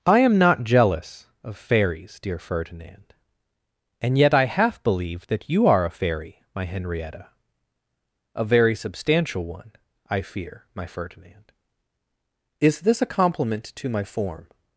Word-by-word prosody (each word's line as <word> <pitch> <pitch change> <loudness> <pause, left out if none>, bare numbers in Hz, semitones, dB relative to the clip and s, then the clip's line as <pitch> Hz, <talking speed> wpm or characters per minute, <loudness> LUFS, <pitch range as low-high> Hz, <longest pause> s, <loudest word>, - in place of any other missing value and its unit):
'I 225 - +7
am 250 -5 +5
not 175 -8 +5
jealous 115 -3 +2 0.2
of 105 -3 -12
fairies, 100 -9 -1
dear - - -7
Ferdinand.' 85 +3 -10 0.9
'And 125 +3 0
yet 145 +1 +6
I 135 -2 +6
half 220 - 0
believe 90 -2 -3
that 110 - -4
you 195 +10 +3
are 90 -3 +5
a - - -5
fairy, 80 -1 -6
my 95 - -5
Henrietta.' 85 -3 -8 1.1
'A 115 - -3
very 115 0 +4
substantial 150 - -2
one, 85 +6 -14 0.4
I - - -2
fear, - - -12
my - - -9
Ferdinand. 100 +4 -14 1.1
Is 155 +1 +3
this 230 +4 +2
a - - +3
compliment 170 - -1
to 135 - -6
my 105 -3 -3
form? 95 -6 -7
110 Hz, 140 wpm, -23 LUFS, 90-150 Hz, 1.1 s, I